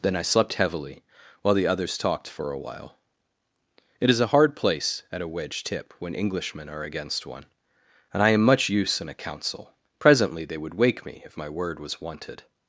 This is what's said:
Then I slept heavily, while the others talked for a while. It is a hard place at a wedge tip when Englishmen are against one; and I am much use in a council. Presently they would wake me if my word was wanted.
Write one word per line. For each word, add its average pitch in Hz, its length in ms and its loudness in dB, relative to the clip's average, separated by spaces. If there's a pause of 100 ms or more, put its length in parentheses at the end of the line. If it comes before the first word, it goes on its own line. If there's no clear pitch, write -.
Then 95 140 0
I 87 60 -2
slept 110 320 2
heavily, 80 500 -2 (380)
while 101 120 4
the 95 140 4
others 90 300 -2
talked 87 300 -2
for 73 240 -8
a 71 60 -6
while. 71 400 -12 (1000)
It 123 100 4
is 117 100 6
a 120 80 2
hard 147 280 4
place - 560 -2
at 90 100 -6
a 87 60 -6
wedge 80 360 -8
tip - 360 -8
when 85 160 -8
Englishmen 90 540 -4
are 76 140 -8
against 76 420 -8
one; 67 200 -12 (680)
and 101 100 4
I 107 60 6
am 107 120 6
much 131 280 4
use 98 300 0
in 80 100 -10
a 73 40 -12
council. - 600 -10 (260)
Presently 104 460 6
they 80 120 -8
would 78 160 -8
wake 113 320 2
me 64 200 -14
if - 120 -16
my 76 140 -10
word 82 300 -6
was 73 200 -10
wanted. 78 440 -12 (240)